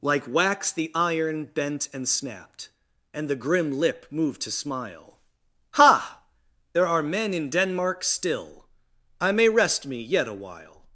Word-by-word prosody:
Like 145 -3 0
wax 190 +10 +1
the 160 -1 -5
iron 160 -2 0
bent 145 -1 -4
and 130 -2 -8
snapped, - - -3 0.4
And 150 0 -6
the 140 - 0
grim 145 +2 -1
lip 165 - -1
moved 150 -2 -3
to 110 - -4
smile." 125 -4 -7 0.5
Ha! - - +6 0.5
There 180 +2 +3
are 165 -1 +1
men 195 +7 -2
in 160 -5 -4
Denmark 185 +2 0
still; - - -2 0.5
I 185 +2 +2
may 225 +2 +5
rest 225 -9 +3
me 130 -4 -8
yet 115 - 0
a 110 - -9
while." 90 -5 -17
155 Hz, 155 wpm, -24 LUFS, 135-180 Hz, 0.5 s, Ha